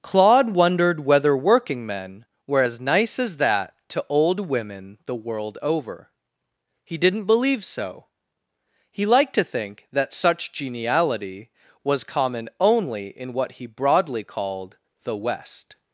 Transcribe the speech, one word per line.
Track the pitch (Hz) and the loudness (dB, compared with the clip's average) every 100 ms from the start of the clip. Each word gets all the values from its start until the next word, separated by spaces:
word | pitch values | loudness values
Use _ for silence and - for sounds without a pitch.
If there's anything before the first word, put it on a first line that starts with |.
Claude | - 190 196 254 233 | 2 6 6 6 4
wondered | 180 175 180 175 160 | 4 4 4 2 0
whether | 139 143 147 139 | 2 4 4 2
working | 156 240 - 127 | 4 2 2 -8
men | 113 98 95 95 _ _ - | -6 -8 -8 -16 _ _ -2
were | 139 | 0
as | 123 117 | 0 -2
nice | 131 170 226 - | 0 0 0 -2
as | 240 151 | -4 0
that | 131 104 92 _ _ | 0 0 -2 _ _
to | 165 - | -8 0
old | 147 160 185 | 2 2 0
women | 180 127 107 98 95 104 - | -2 -4 -4 -12 -16 -14 -10
the | 120 | -8
world | 113 110 107 104 | -6 -6 -8 -6
over. | 147 160 113 87 - _ _ _ _ _ _ _ | -2 -2 -4 -14 -16 _ _ _ _ _ _ _
He | _ 165 | _ 0
didn't | 180 202 196 | 0 0 0
believe | 226 269 262 | 2 2 -2
so. | - - 95 90 _ _ _ _ _ _ _ _ _ | -4 -6 -8 -10 _ _ _ _ _ _ _ _ _
He | - 202 | -4 2
liked | 247 285 | 4 4
to | - | 0
think | 175 127 101 104 _ | -2 -4 -6 -12 _
that | 139 135 | -2 -2
such | - 175 165 - | 0 0 0 -6
geniality | - 139 120 117 143 165 110 98 95 110 _ _ _ | -8 -8 -6 0 2 2 -2 -6 -10 -16 _ _ _
was | 139 139 | -2 -2
common | - 151 131 120 113 _ | -2 -2 -2 -2 -10 _
only | 196 233 160 110 98 | 2 2 0 -6 -8
in | - 127 | -10 -8
what | 123 131 | -4 -6
he | - 120 | -8 -16
broadly | 110 139 160 160 120 | -2 2 2 2 -6
called | 104 - 98 95 95 _ _ _ | -6 -6 -6 -6 -10 _ _ _
"the | - 107 | -8 -4
West." | 113 98 - - - - _ | -4 -6 -10 -16 -18 -20 _